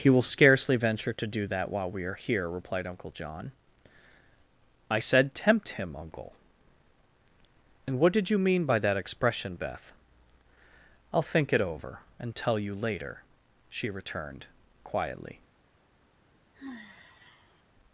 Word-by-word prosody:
"He 140 - +6
will 130 -2 +6
scarcely 135 0 +8
venture 115 +1 -1
to 115 - -5
do 105 -1 -4
that 95 -3 -4
while 95 -2 -4
we 95 -2 -7
are 95 +2 -6
here," 90 -3 -3
replied 90 +1 -6
Uncle 90 0 -12
John. - - -11 1.4
"I - - +1
said 130 +1 +5
'tempt 215 0 +3
him,' 85 -8 -8
Uncle." 80 0 -15 1.5
"And 130 -1 -4
what 175 +3 +5
did 215 -2 0
you 210 - +3
mean 185 -2 +2
by 130 -5 +3
that 100 -1 +1
expression, 100 -2 -1
Beth?" - - -10 1.2
"I'll - - +3
think - - 0
it - - +4
over - - -9 0.2
and 120 -2 -9
tell 115 -3 0
you 100 -1 -6
later," 105 +1 -6 0.5
she - - -5
returned, 85 -7 -10 0.4
quietly. - - -7
110 Hz, 130 wpm, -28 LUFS, 95-135 Hz, 1.5 s, scarcely